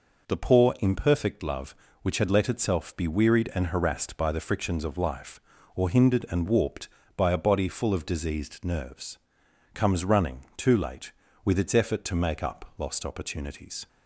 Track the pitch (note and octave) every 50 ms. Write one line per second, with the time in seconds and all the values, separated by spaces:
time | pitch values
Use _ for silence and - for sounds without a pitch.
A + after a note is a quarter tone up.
0 | _ _ _ _ _ - A#2 - - - C3 B2 B2 B2 - - - F#2+ F#2+ -
1 | - D3 C#3+ - - G#2 - _ - D2 C#2 C2+ C#2 - - _ _ _ _ _
2 | - F#2+ - - F2+ F2 G2 G#2 G#2 - A#2 - - - F#2 E2 - - - -
3 | F2+ D#2+ D#2 G2+ A2 A2+ A#2 A#2 A2+ - - F#2 F2+ E2 F2 F2+ E2+ E2 C#2+ -
4 | - - - - D#2+ D#2+ D#2 D#2+ - - G#2+ - - - F2 D#2 D2+ D#2 C#2+ F2
5 | F2+ D#2+ C#2 C2+ - - - - _ _ _ _ - _ _ - F#2 F2+ E2+ B2
6 | B2+ C3 B2+ A#2+ - - F2+ F2 E2+ F#2 A#2 G#2+ D2+ C#2 - - - - _ _
7 | _ _ _ - F#2+ F2 F2 E2+ - A2 G2+ F#2+ F#2+ F2+ - - A#2+ A2 G2 F2
8 | D#2 - F2+ D2+ D#2+ E2 D#2 D#2 C#2 - - - - F2+ F2 D#2 C2 - - _
9 | - - - _ _ _ _ _ _ _ _ _ _ _ _ - A2 G2+ F#2+ E2+
10 | F2+ F#2 G#2+ G#2 F2 C2+ B1+ C2 C2 _ _ - - C3 B2 G#2 D2+ B1+ C2 C2+
11 | - - _ _ _ _ _ _ _ G#2 F#2 F2+ F#2 - - A#2 G#2+ - A2 G2+
12 | _ - F2+ E2+ F2 E2 D#2 - - C#2 - - - - - - D2+ C#2 - -
13 | - C#2+ - - D#2 - - D#2 C#2+ D2 C#2+ - - - - - - _ _ _
14 | _